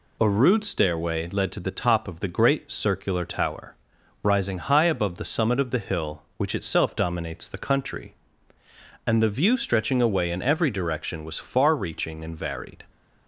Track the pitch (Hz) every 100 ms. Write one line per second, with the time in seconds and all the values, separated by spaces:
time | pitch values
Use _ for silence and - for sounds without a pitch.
0 | _ _ 110 101 147 214 - - 95 82
1 | 85 80 85 98 95 - 92 - 123 113
2 | - 82 92 98 120 156 - - 107 95
3 | - 90 87 - 80 78 - - _ _
4 | _ _ 104 101 95 92 - 143 170 131
5 | 104 85 - - 113 123 127 120 - 87
6 | 78 76 _ _ 101 - - 180 139 -
7 | 90 87 82 82 - - - 135 - -
8 | - _ _ _ _ _ _ - - -
9 | - 113 110 101 190 247 - 113 - 127
10 | 120 95 87 87 127 156 160 98 85 78
11 | - 82 78 - - 127 147 147 90 80
12 | - 78 80 80 78 64 - - - _
13 | _ _